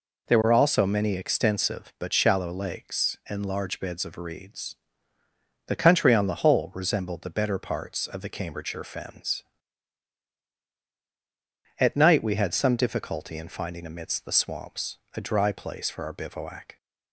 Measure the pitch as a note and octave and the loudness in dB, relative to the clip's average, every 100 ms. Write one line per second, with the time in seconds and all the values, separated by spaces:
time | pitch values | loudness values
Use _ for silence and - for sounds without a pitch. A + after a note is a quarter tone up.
0 | _ _ _ A#2 A2+ A#2 D3 - G2 G#2 | _ _ _ 4 6 6 6 4 2 2
1 | G#2+ F#2+ - - A2+ G#2 - D#2+ - _ | 2 -2 -4 2 2 2 -2 -4 -10 _
2 | F2+ - A#2 G2 F2 F2+ G2 E2+ _ - | -2 2 4 4 0 -2 -4 -6 _ -4
3 | - - - G2+ G2+ G2 F#2+ - F#2 F2 | -4 -4 -8 -4 -2 -2 -4 -4 -6 -4
4 | F2 F2 E2+ D#2+ G2 - - - _ _ | -8 -6 -8 -8 -12 -12 -12 -14 _ _
5 | _ _ _ _ _ _ - - E3 F3+ | _ _ _ _ _ _ -6 4 6 6
6 | C3+ A2+ G2+ F2 D#3 A#2 E2 F#2+ F#2 G2+ | 6 4 2 2 4 4 2 -6 -2 -2
7 | F2+ E2+ F2+ G#2+ G#2 F#2+ - D#2 - - | -2 -6 -4 -2 -2 -2 -2 -4 -4 -8
8 | - - F#2 - F2 D#2 D#2 - E2+ E2+ | -8 -8 -10 -6 -6 -6 -8 -8 -10 -10
9 | D#2+ - - - _ _ _ _ _ _ | -10 -10 -6 -6 _ _ _ _ _ _
10 | _ _ _ _ _ _ _ _ _ _ | _ _ _ _ _ _ _ _ _ _
11 | _ _ _ _ _ _ _ - B2+ C#3+ | _ _ _ _ _ _ _ 0 2 6
12 | D#3 D#3+ A2+ G2+ F#2+ - C3 A#2+ B2 G#2+ | 6 6 2 0 0 2 2 2 0 -2
13 | - D#2+ - D#2+ F2 - E2+ E2+ E2+ E2+ | -4 -6 -6 -10 -8 -6 -6 -6 -8 -10
14 | E2 - - - - D#2 D#2+ - - - | -6 -8 -2 -2 -2 -6 -8 -8 -10 -10
15 | _ - G2 G#2+ G#2 G2 - E2+ - - | _ -10 -2 2 2 -2 -8 -8 -8 -6
16 | D#2 D#2 D#2+ - D#2+ E2 - - _ _ | -8 -8 -8 -8 -10 -12 -18 -20 _ _
17 | _ | _